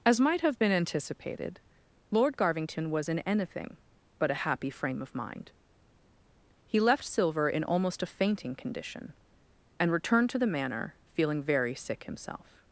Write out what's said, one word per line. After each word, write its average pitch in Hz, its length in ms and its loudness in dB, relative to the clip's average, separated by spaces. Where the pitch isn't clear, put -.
As 233 160 6
might 311 220 4
have 294 180 2
been 208 140 4
anticipated, - 880 -4
Lord 254 280 2
Garvington 160 520 0
was 156 200 -2
in 165 100 0
anything - 580 -4
but 147 140 0
a 147 140 -4
happy 139 260 -2
frame 131 300 -4
of 135 120 -12
mind. - 380 -10
He - 140 0
left 233 240 4
Silver 156 460 2
in 156 160 0
almost 180 360 0
a 180 60 -2
fainting 196 480 -2
condition, - 580 -10
and 170 140 2
returned 233 380 4
to 254 100 -2
The 247 80 2
Manor 131 480 -2
feeling 151 380 0
very 131 320 0
sick - 300 -8
himself. - 680 -12